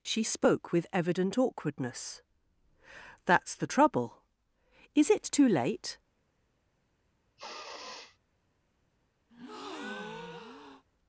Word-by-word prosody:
She 225 Hz, -, -1 dB
spoke 225 Hz, -, +1 dB
with 170 Hz, -2 st, 0 dB
evident 185 Hz, +2 st, -1 dB
awkwardness. 145 Hz, -, -4 dB, 1.0 s
"That's -, -, +3 dB
the -, -, -6 dB
trouble. 300 Hz, +3 st, +2 dB, 0.7 s
Is 300 Hz, +6 st, +5 dB
it 425 Hz, -, +3 dB
too 285 Hz, -2 st, +4 dB
late? 470 Hz, -, -1 dB
225 Hz, 65 wpm, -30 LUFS, -, 1.0 s, Is